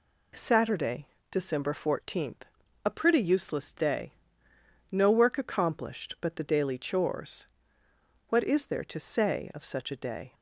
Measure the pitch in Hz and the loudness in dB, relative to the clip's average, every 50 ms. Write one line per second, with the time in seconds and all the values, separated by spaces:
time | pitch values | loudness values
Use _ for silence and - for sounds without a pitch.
0 | _ _ _ _ _ _ - - - - 240 220 226 220 220 160 156 117 120 135 | _ _ _ _ _ _ -12 -10 0 4 4 4 4 4 0 0 0 -2 -4 -6
1 | 147 _ _ _ _ _ - 185 175 - 160 147 139 147 147 - - 151 143 - | -10 _ _ _ _ _ -4 -4 -2 -2 -4 -2 0 -2 -4 -2 0 0 0 0
2 | _ - - 185 151 123 - _ - _ _ _ _ _ _ _ _ 208 - - | _ -6 -4 -4 -4 -4 -6 _ -20 _ _ _ _ _ _ _ _ -4 -4 2
3 | - 339 330 285 202 165 185 190 - - 160 143 - - - - 160 147 131 113 | 2 4 4 4 4 4 2 2 2 -2 -4 -4 -4 -6 -4 -2 0 0 0 -2
4 | 117 - _ _ _ _ _ _ _ _ _ _ _ _ _ _ _ _ - 190 | -4 -10 _ _ _ _ _ _ _ _ _ _ _ _ _ _ _ _ 0 4
5 | 196 202 220 226 240 247 - - - - - - 180 165 160 - 127 - 131 - | 4 6 6 6 6 4 4 -2 -6 -2 0 2 2 2 0 -2 -8 -10 -8 -12
6 | - - - _ - 165 - - 151 - 156 147 143 139 131 127 - - - 185 | -12 -14 -10 _ -4 -4 -4 -4 0 2 2 2 2 0 -2 -4 -4 -2 0 2
7 | 180 - - - 151 - - - - _ _ _ _ _ _ _ _ _ _ _ | 2 0 -2 -4 -8 -12 -14 -16 -16 _ _ _ _ _ _ _ _ _ _ _
8 | _ _ _ _ _ _ 233 233 - - 277 294 - _ 147 - - - - 160 | _ _ _ _ _ _ 0 2 2 2 0 0 0 _ -4 -4 -4 -6 -8 -8
9 | - - - - 214 190 139 123 - - - - - - - 131 - - 139 - | -8 -4 0 0 2 2 0 -2 -4 -8 -12 -12 -10 -6 -6 -6 -6 -6 -8 -6
10 | - 123 110 82 - 123 _ _ | -6 -6 -6 -6 -10 -14 _ _